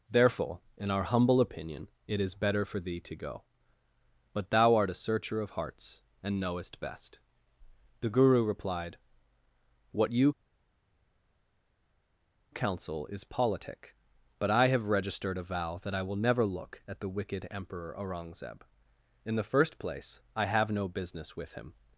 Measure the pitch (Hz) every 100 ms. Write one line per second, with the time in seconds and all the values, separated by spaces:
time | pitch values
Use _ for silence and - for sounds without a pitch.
0 | _ 120 123 - 78 87 _ - 101 98
1 | 90 120 123 127 123 - 80 71 - _
2 | - 104 95 - 104 104 104 104 90 85
3 | - 78 73 60 _ _ _ _ _ _
4 | _ _ _ 104 95 110 117 113 98 90
5 | - 110 - 110 104 - 78 - - -
6 | _ _ 98 98 92 87 85 - - -
7 | - - _ _ _ _ - - _ _
8 | 113 117 135 127 110 101 98 87 85 -
9 | _ _ _ _ _ _ _ _ _ 107
10 | 107 120 139 147 _ _ _ _ _ _
11 | _ _ _ _ _ _ _ _ _ _
12 | _ _ _ _ _ - 117 90 - 78
13 | 67 98 - - 120 92 - - - _
14 | _ _ _ _ 101 110 131 131 104 101
15 | 95 - 98 92 90 90 82 87 101 95
16 | 92 101 117 123 107 92 - - - 98
17 | 98 95 98 98 101 101 92 90 82 -
18 | 98 87 85 85 62 55 - _ _ _
19 | _ _ 110 113 104 135 160 - 90 71
20 | - - _ 113 104 110 107 104 95 92
21 | 92 82 76 - 73 - 60 - _